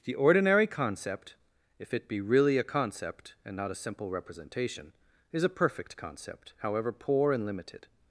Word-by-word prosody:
The 125 - -5
ordinary 195 +8 +7
concept, 140 - -5 0.4
if - - -15
it - - -3
be 105 -2 -4
really 135 +6 +5
a 125 - +2
concept 135 -8 -5
and 100 - -11
not 100 0 -4
a 95 - -7
simple 105 -3 -8
representation, 90 - -7 0.4
is 165 +1 -2
a 185 - +5
perfect 175 -3 -1
concept, - - -13
however 110 +2 -2
poor 140 +6 +2
and 120 -6 -1
limited. 95 -4 -10
120 Hz, 165 wpm, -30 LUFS, 100-145 Hz, 0.4 s, ordinary